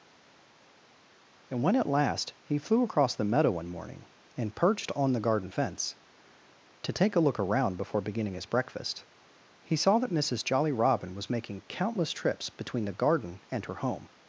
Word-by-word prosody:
And 125 Hz, -1 st, -2 dB
when 195 Hz, +9 st, +5 dB
at 255 Hz, -, +2 dB
last 145 Hz, 0 st, +1 dB
he 145 Hz, -, 0 dB
flew 225 Hz, +11 st, +3 dB
across 145 Hz, -, +2 dB
the -, -, -2 dB
meadow 105 Hz, +4 st, +4 dB
one 85 Hz, 0 st, -5 dB
morning 90 Hz, -1 st, -11 dB, 0.3 s
and 110 Hz, -3 st, -4 dB
perched 200 Hz, +5 st, +2 dB
on 135 Hz, -2 st, +2 dB
the 120 Hz, -, +1 dB
garden 105 Hz, -4 st, +1 dB
fence, 95 Hz, -, -2 dB, 0.9 s
to -, -, -3 dB
take 200 Hz, +3 st, +2 dB
a 170 Hz, -, +6 dB
look 140 Hz, -7 st, +3 dB
around 95 Hz, -2 st, +1 dB
before 105 Hz, -, -2 dB
beginning 105 Hz, -1 st, -4 dB
his 90 Hz, -, -8 dB
breakfast, -, -, -2 dB, 0.6 s
he 160 Hz, -, 0 dB
saw 195 Hz, +8 st, +6 dB
that 250 Hz, -3 st, -2 dB
Missus 145 Hz, -8 st, +1 dB
Jolly 145 Hz, +3 st, +2 dB
Robin 110 Hz, -7 st, +2 dB
was 100 Hz, +4 st, -7 dB
making 115 Hz, -5 st, -4 dB
countless 185 Hz, -4 st, -1 dB
trips -, -, -2 dB
between 115 Hz, -4 st, -5 dB
the 100 Hz, -, -4 dB
garden 95 Hz, -, +1 dB
and -, -, -4 dB
her -, -, -7 dB
home. -, -, -4 dB
125 Hz, 175 wpm, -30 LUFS, 105-160 Hz, 0.9 s, a